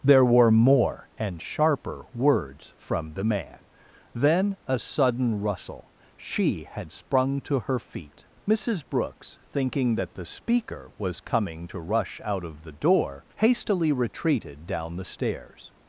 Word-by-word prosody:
There 135 -2 +8
were 120 -1 +7
more 120 +4 +4
and 95 -7 -5
sharper 155 -3 0
words 120 - +1
from 80 -1 -4
the 95 +2 -3
man; 105 -6 -2 0.5
then 175 +10 +3
a 130 -2 0
sudden 120 -5 +1
rustle; 105 -4 -5 0.2
she - - -1
had - - -10
sprung 135 +1 0
to 140 -1 0
her 125 +2 -2
feet. 75 -9 -13 0.2
Missus 215 - 0
Brooks, 120 - -4
thinking 130 -3 +1
that 115 - -3
the 90 -3 -9
speaker 235 - -3
was 95 -4 -3
coming 85 -8 -2
to 90 - -9
rush 105 +8 -2
out 100 -4 -2
of 80 -2 -10
the 80 -2 -12
door, 70 -1 +2
hastily 210 -8 +3
retreated 120 - -2
down 85 -2 -4
the 95 0 -6
stairs. - - -6
120 Hz, 145 wpm, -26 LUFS, 90-140 Hz, 0.5 s, There